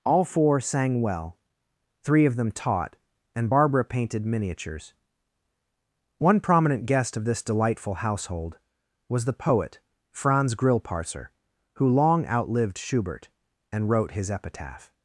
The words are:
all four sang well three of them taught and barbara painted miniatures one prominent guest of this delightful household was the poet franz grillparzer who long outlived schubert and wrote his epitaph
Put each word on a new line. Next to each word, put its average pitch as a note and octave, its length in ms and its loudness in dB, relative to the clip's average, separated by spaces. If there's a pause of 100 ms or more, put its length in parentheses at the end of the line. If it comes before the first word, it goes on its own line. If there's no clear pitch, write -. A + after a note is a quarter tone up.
all E3+ 220 2
four D3+ 340 2
sang C3 420 0
well E2+ 360 -4 (640)
three D3+ 220 4
of C3 100 2
them A#2 160 -2
taught F#2+ 440 -4 (400)
and A2+ 160 -2
barbara C3+ 360 4
painted A2+ 420 -4
miniatures F#2 680 -6 (1200)
one G3 220 4
prominent D3 460 2
guest C3 300 0
of A2 80 -4
this A#2 180 -2
delightful A2 540 0
household E2+ 600 -6 (500)
was A#2+ 160 -2
the B2+ 80 -2
poet - 480 -2 (320)
franz C3+ 420 2
grillparzer F#2 760 -2 (460)
who C3+ 140 2
long D3+ 380 4
outlived A2+ 520 -2
schubert F2+ 500 -4 (440)
and G#2+ 180 -2
wrote A2+ 220 2
his F#2+ 180 -4
epitaph D#2+ 600 -10 (140)